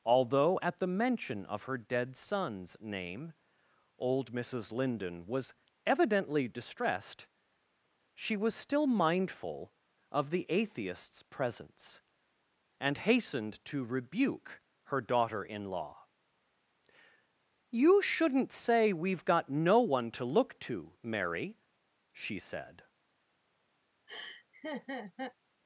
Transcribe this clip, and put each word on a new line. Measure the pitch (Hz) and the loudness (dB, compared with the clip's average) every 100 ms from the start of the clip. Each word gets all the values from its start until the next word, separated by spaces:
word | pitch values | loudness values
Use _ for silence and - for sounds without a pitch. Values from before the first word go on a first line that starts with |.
Although | 113 127 120 139 156 185 | 6 4 6 4 4 2
at | 175 - | -2 -2
the | 185 | -2
mention | 185 247 233 - 104 | 2 2 0 -4 -6
of | 92 104 | -4 -6
her | - 131 | -4 -8
dead | 107 123 127 | -2 -2 -2
son's | 127 - 202 165 98 90 - | -8 -4 -4 -2 -6 -10 -12
name | 107 98 90 98 165 - _ _ _ _ _ _ | -8 -6 -6 -8 -12 -16 _ _ _ _ _ _
old | 127 131 117 | -2 -2 -2
Missus | 123 120 123 98 | -6 -4 -8 -6
Linden | 110 131 113 92 87 87 | -2 -2 -2 -4 -6 -6
was | 131 131 - _ _ | -6 -6 -16 _ _
evidently | - 269 302 202 175 147 123 | -2 2 4 2 2 0 -2
distressed, | 123 - - 233 95 - - - _ _ _ _ _ _ _ _ | -6 -12 -4 -2 -2 -6 -18 -20 _ _ _ _ _ _ _ _
she | - - | -12 -4
was | 214 220 | 0 0
still | - - 285 294 | -2 -2 2 4
mindful | 226 160 180 185 - 90 71 - _ _ _ _ | 4 4 4 0 -4 -8 -8 -10 _ _ _ _
of | 143 139 | -2 0
the | 175 - | -4 0
Atheist's | 170 220 - 92 90 - - | -2 -2 -4 -6 -8 -14 -20
presence, | - - 127 - 76 _ - - _ _ _ _ _ _ _ _ | -16 -4 -4 -4 -16 _ -20 -20 _ _ _ _ _ _ _ _
and | 135 139 | -2 0
hastened | 190 247 - 127 107 - | 4 2 2 -4 -4 -8
to | - 143 | -6 -6
rebuke | 117 127 120 202 262 - - - _ _ | -2 -4 -4 0 0 0 -10 -20 _ _
her | - 139 | -4 -4
daughter | 107 123 113 110 | 2 2 2 -2
in | 95 104 | -6 -6
law. | 101 90 73 76 - _ _ _ _ _ _ _ _ - - _ _ _ _ _ _ | -4 -4 -6 -12 -20 _ _ _ _ _ _ _ _ -20 -20 _ _ _ _ _ _
'You | 233 302 403 | 4 8 8
shouldn't | - - 330 262 185 | 6 2 4 4 0
say | - - 233 214 | -2 2 6 6
we've | 170 190 180 | 2 0 0
got | - 170 - | 2 2 2
no | 143 165 226 | 2 6 6
one | 226 131 117 | 6 2 0
to | - | -4
look | 123 180 269 - | 2 2 2 -6
to, | - 107 78 _ | -6 -6 -6 _
Mary,' | 120 110 90 82 165 - _ _ _ _ _ | -6 -2 -2 -2 -6 -10 _ _ _ _ _
she | - - 95 | -14 -8 -8
said. | - 85 64 82 _ _ _ _ _ _ _ _ _ _ _ _ _ - - - _ _ 311 269 - 262 208 - 254 _ _ _ | -8 -10 -10 -18 _ _ _ _ _ _ _ _ _ _ _ _ _ -16 -14 -18 _ _ -8 -8 -8 -10 -10 -10 -10 _ _ _